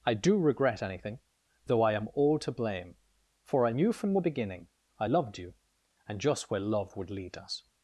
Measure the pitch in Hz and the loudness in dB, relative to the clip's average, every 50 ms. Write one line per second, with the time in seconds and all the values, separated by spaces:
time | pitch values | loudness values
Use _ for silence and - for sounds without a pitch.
0 | _ 127 120 104 - 170 208 208 165 151 120 - 135 127 107 - 110 95 95 92 | _ 0 0 2 2 2 4 4 4 2 2 4 0 0 0 -2 -6 -6 -6 -6
1 | - 107 110 - _ _ _ _ _ _ _ _ _ - 127 113 110 110 107 104 | -8 -10 -10 -10 _ _ _ _ _ _ _ _ _ 0 4 4 4 4 4 0
2 | 104 - - 143 143 147 156 147 - - 123 - 117 110 98 90 90 90 - _ | -2 -2 0 2 4 4 4 2 -2 -6 -4 -4 -4 -4 -4 -6 -8 -10 -18 _
3 | _ _ _ _ _ _ _ _ _ - - 135 120 117 113 127 175 233 226 - | _ _ _ _ _ _ _ _ _ 0 2 2 4 4 4 2 2 2 0 0
4 | - 202 196 196 170 175 143 127 113 98 92 87 85 _ _ _ _ _ _ _ | -2 0 0 2 0 0 -2 -2 -6 -6 -6 -12 -16 _ _ _ _ _ _ _
5 | 110 110 123 120 117 110 101 95 90 90 - _ _ _ _ _ _ _ _ _ | 0 2 2 2 0 -2 -10 -12 -14 -14 -16 _ _ _ _ _ _ _ _ _
6 | _ - 104 98 95 143 139 - - - 113 98 98 107 110 104 98 90 - 101 | _ -10 -8 -2 0 0 0 0 -2 -4 -4 -2 0 0 0 -2 -2 -4 -8 -10
7 | 92 87 101 98 92 90 - 80 76 - - - _ _ _ _ | -10 -8 -8 -10 -10 -10 -14 -16 -12 -12 -12 -12 _ _ _ _